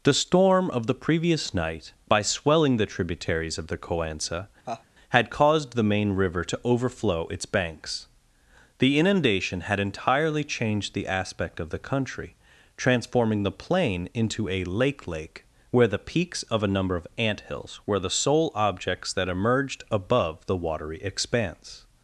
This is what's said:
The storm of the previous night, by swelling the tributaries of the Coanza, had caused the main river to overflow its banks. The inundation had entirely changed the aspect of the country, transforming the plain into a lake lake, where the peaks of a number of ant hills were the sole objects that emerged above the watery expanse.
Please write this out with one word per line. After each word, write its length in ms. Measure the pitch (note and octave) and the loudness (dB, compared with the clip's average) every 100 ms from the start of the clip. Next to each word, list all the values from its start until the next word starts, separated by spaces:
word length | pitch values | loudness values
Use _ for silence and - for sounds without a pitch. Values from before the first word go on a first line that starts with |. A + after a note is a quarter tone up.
The 120 | - | 4
storm 560 | C3+ - F3+ F#3+ F#3 F#3 | 2 4 6 6 6 2
of 160 | B2 A2+ | -2 -2
the 80 | |
previous 580 | B2+ - E3 E3+ D#3+ - | -2 0 2 2 0 0
night, 400 | F#2 E2 D#2+ - _ _ | -2 -2 -6 -14 _ _
by 160 | G#2+ | 2
swelling 540 | G#2 - C#3+ D#3+ D3 A#2+ | 4 0 4 6 6 4
the 100 | G2 | 0
tributaries 720 | - F2 E2+ - E2 D#2+ D#2+ | -2 -4 -4 -2 -2 -2 -6
of 80 | D#2 | -6
the 100 | F2 | -8
Coanza, 720 | - E2+ D#2+ D#2 - E2+ F#2+ _ - - _ _ _ | -4 -2 -2 -4 -6 -6 -8 _ -12 -12 _ _ _
had 220 | B2 A2 | 0 0
caused 420 | - D3 D#3+ C3+ | 0 2 2 -2
the 180 | A#2+ G#2+ | -2 0
main 220 | G#2 G#2 | 2 0
river 320 | F#2+ F#2+ E2+ | 0 0 -2
to 160 | E2 - | -4 -6
overflow 640 | A#2+ B2 B2 - G#2+ E2 E2+ | 0 0 -2 -2 -2 -2 -4
its 180 | F2+ - | -8 -4
banks. 600 | G#2 E2+ D#2 - - - _ _ _ _ - _ _ | -2 -2 -8 -10 -12 -12 _ _ _ _ -20 _ _
The 220 | C3 C#3+ | 2 4
inundation 640 | F3+ G3 C3+ F#2+ - F#2 | 4 4 4 2 -2 -6
had 180 | F2 G2 | -2 0
entirely 640 | G2+ - - C3+ D#3+ D3+ | 0 -2 0 2 0 -2
changed 480 | D3 - A2+ G#2 G2 | -4 -4 -2 -2 -2
the 140 | - - | -6 -2
aspect 520 | F#2 F#2 - E2+ - | -4 -4 -6 -6 -6
of 120 | E2 | -8
the 100 | E2 | -8
country, 560 | - C#3 C3 - E2 _ _ _ _ | -4 -4 -4 -8 -14 _ _ _ _
transforming 680 | - C3+ B2 - B2 A2+ G#2+ | -2 2 2 2 2 2 2
the 80 | G2 | 0
plain 580 | - - F3+ D3 F2+ F2+ | -4 -2 0 0 -2 -4
into 360 | A#2 A2 - G#2 | -2 -2 -2 -4
a 160 | F#2+ | -2
lake 420 | F2 F#2+ C#3 C#3 - | -2 0 0 -2 -8
lake, 380 | D#2+ D#2+ - _ _ _ | -8 -10 -18 _ _ _
where 160 | B2 A#2 | 4 4
the 180 | G2 | 2
peaks 380 | - E3 F3 - | -2 -2 -2 -6
of 200 | - A2+ | -4 0
a 100 | G2+ | 2
number 240 | G2 F#2+ F2 | 2 0 -2
of 100 | - - | -6 -4
ant 260 | A2+ G2+ - | -2 -2 -8
hills 320 | - - - | -10 -10 -12
were 160 | - G2 | -2 -2
the 80 | F2+ | 0
sole 420 | - C#3+ D3+ D#3+ | 0 2 2 0
objects 580 | G#2 G#2 F#2 - F2+ - | 0 0 0 -4 -4 -4
that 160 | - F#2 | -4 -2
emerged 560 | F2+ A2 C3 C#3 - - | 0 0 0 -2 -10 -4
above 560 | G#2+ F#2+ B2 F2 D#2+ - | -4 2 2 2 -4 -4
the 100 | F#2+ | -2
watery 440 | E2 D#2 D#2 D#2+ | -2 -4 -6 -8
expanse. 840 | F#2 - - A#2+ F#2+ - - - _ _ | -8 -6 -2 0 -2 -6 -18 -20 _ _